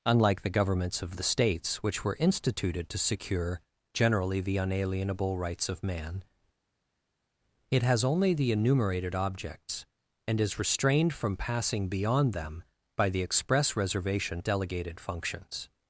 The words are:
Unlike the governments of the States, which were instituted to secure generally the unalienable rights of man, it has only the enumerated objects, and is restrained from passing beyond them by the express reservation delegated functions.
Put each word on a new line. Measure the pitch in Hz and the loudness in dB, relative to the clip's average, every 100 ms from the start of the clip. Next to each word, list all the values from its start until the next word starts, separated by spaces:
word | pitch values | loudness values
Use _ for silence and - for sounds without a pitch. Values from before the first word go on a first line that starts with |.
Unlike | 117 120 104 98 | 4 6 6 2
the | 95 | 0
governments | 101 98 92 90 - | 0 2 2 0 -4
of | 85 90 | -6 -4
the | |
States, | - - 117 80 - - | -2 2 2 0 -4 -4
which | 104 - | -4 -2
were | 104 - | -2 2
instituted | 170 - 135 - 95 87 85 | 2 2 -2 0 -2 -2 -4
to | - | -4
secure | - 104 - 92 85 90 _ _ _ | -2 -2 -2 -2 -2 -4 _ _ _
generally | - 117 107 92 95 | 2 4 4 2 0
the | 92 98 | 0 0
unalienable | 95 95 95 95 95 95 95 92 | 0 0 0 0 -2 0 -2 0
rights | 87 85 - | -4 -4 -4
of | 90 | -4
man, | 98 85 82 92 - _ _ _ _ _ _ _ _ _ _ _ _ _ _ | -4 -4 -6 -8 -10 _ _ _ _ _ _ _ _ _ _ _ _ _ _
it | 131 | 0
has | 120 120 | 2 2
only | 131 165 196 | 2 2 2
the | 160 127 | 2 2
enumerated | 107 113 139 101 92 90 | 2 4 4 2 0 -2
objects, | 92 98 95 80 73 - - - _ _ _ - | -2 -2 -4 -10 -12 -12 -12 -12 _ _ _ -2
and | 110 | 0
is | 107 - | 0 0
restrained | 101 - 135 143 165 | -2 2 4 4 2
from | 143 110 92 | 0 -4 -2
passing | - 120 - 107 95 | -4 -2 -2 -2 -2
beyond | 98 104 131 139 | -2 2 2 2
them | 87 78 80 - _ _ - | 0 -6 -10 -16 _ _ 0
by | 101 | 0
the | 92 | 0
express | 90 - - 135 143 - | 0 -2 2 0 2 0
reservation | 95 98 92 101 - 87 | 0 0 0 -2 -2 -4
delegated | 98 101 92 90 85 85 | -2 -2 0 -4 -6 -8
functions. | - 87 - - - - - _ | -8 -6 -8 -10 -10 -12 -12 _